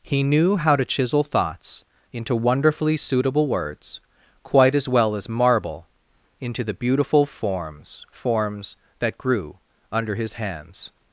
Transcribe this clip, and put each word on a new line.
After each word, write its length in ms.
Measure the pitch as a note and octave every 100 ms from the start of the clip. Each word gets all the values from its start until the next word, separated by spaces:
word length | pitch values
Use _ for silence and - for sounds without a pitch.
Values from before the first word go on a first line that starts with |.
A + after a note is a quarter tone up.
He 200 | - C#3
knew 340 | C#3 D3+ F3 G3+
how 180 | D#3
to 100 | C#3
chisel 380 | C3 - B2+ D3
thoughts 600 | D3+ A2 E2+ E2 - - _ _ _
into 240 | A#2+ A2+
wonderfully 640 | A#2+ A#2+ C3 D3+ D3+ D#3 D#3
suitable 500 | - B2+ C3 C#3 D3
words 540 | G2+ D2+ D2+ - - _ _ _ _
quite 300 | - C#3 C3
as 160 | C#3 B2+
well 260 | B2 A2
as 140 | G#2 G2
marble 580 | A2+ B2 A#2 F2 D#2 - _ _ _ _ _
into 240 | A#2+ A#2+
the 100 | G#2+
beautiful 520 | G2+ A#2+ C#3 C#3 D3+
forms 800 | C#3+ - G#2 F#2 D#2+ D2+ - - -
forms 680 | - B2+ A2+ G#2+ G#2 G2+ - _ _
that 180 | A#2 -
grew 420 | C3 A#2 D2+ - _ _ _
under 240 | A2 A2
his 180 | G#2 A2
hands. 580 | - G#2 D#2+ D#2 - - _ _